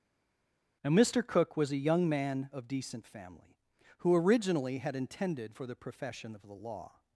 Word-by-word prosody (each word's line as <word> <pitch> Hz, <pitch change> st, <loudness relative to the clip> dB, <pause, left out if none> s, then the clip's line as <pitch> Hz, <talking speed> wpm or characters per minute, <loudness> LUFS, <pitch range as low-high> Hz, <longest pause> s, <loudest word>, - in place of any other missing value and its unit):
Now, 140 Hz, -, 0 dB
Mister 240 Hz, +5 st, +6 dB
Cook 170 Hz, -6 st, +1 dB
was 145 Hz, -2 st, +1 dB
a 140 Hz, -, -1 dB
young 165 Hz, +5 st, +3 dB
man 140 Hz, -2 st, -2 dB
of 130 Hz, -4 st, -11 dB
decent 130 Hz, -4 st, -7 dB
family, 90 Hz, -8 st, -19 dB, 0.4 s
who 175 Hz, 0 st, +4 dB
originally 170 Hz, -, +3 dB
had 140 Hz, 0 st, -5 dB
intended 130 Hz, -, -5 dB
for 135 Hz, +4 st, -11 dB
the 125 Hz, -1 st, -10 dB
profession 120 Hz, -3 st, -11 dB
of 105 Hz, -, -22 dB
the 100 Hz, -1 st, -17 dB
law. 115 Hz, +3 st, -13 dB
135 Hz, 170 wpm, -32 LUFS, 120-165 Hz, 0.4 s, Mister